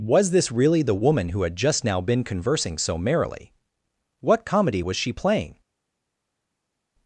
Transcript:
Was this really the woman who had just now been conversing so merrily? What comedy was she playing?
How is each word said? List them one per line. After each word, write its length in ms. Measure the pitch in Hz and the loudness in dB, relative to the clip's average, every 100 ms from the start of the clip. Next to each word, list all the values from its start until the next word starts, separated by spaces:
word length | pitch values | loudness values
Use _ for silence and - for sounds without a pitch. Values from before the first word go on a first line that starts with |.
Was 280 | 107 156 196 | 4 2 4
this 200 | 180 - | 2 2
really 300 | 117 143 165 | 2 4 4
the 140 | 131 | 2
woman 340 | 98 120 151 87 | 2 2 2 0
who 140 | 98 | -2
had 120 | 87 | -2
just 300 | 87 131 156 | 0 0 0
now 160 | 110 92 | -2 -2
been 220 | 92 123 | 0 -2
conversing 560 | 117 92 95 151 95 78 | -2 -4 -2 -2 -2 -4
so 180 | - 82 | -4 -2
merrily? 560 | 101 160 78 - - _ _ _ _ _ _ _ | -2 0 -2 -6 -18 _ _ _ _ _ _ _
What 260 | 139 226 | 0 0
comedy 360 | - 196 180 98 | 2 0 2 0
was 160 | 87 | -2
she 160 | 95 131 | -4 -6
playing? 440 | 110 180 208 87 - _ _ _ _ _ _ _ _ _ _ _ _ _ _ | -2 -2 -2 -4 -14 _ _ _ _ _ _ _ _ _ _ _ _ _ _